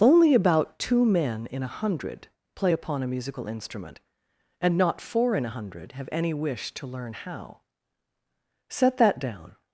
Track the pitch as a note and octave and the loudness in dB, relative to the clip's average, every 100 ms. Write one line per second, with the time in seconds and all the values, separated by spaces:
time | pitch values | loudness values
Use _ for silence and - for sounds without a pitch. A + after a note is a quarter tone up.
0 | A#3 E4+ E4 B3+ F3 D#3+ - _ - A#3+ | 8 8 8 6 6 4 2 _ 0 2
1 | A#3+ F#3 C#3 A2 A#2 C3+ C3 - G#3+ D#3 | 4 4 2 -2 -6 -6 -6 -4 -4 -2
2 | E2+ A#1+ - _ _ - F3 E3 - C#3 | -6 -10 -16 _ _ -2 0 0 -2 -4
3 | B2+ B2+ B2 C3 G#2+ A2+ - G#2+ E2 C#2+ | -2 -4 -6 -8 -8 -8 -10 -10 -12 -14
4 | _ _ _ _ _ _ F3+ E3+ F3+ - | _ _ _ _ _ _ 0 2 2 0
5 | - A#3 B3 F#3 A#2+ A#2 G2+ F2 E2+ C3 | -4 -2 0 0 -2 -6 -8 -10 -14 -12
6 | C3 E3 E3+ D3+ D3+ A#2 - - C3 B2+ | -6 -2 -2 -2 -4 -6 -10 -10 -10 -8
7 | A#2+ A2 F3+ C#3+ C#2+ - _ _ _ _ | -10 -10 -10 -10 -12 -16 _ _ _ _
8 | _ _ _ _ _ _ _ - C4 C4 | _ _ _ _ _ _ _ 2 2 4
9 | A3 - C3 G2 D#2+ - _ | 2 2 -8 -8 -16 -20 _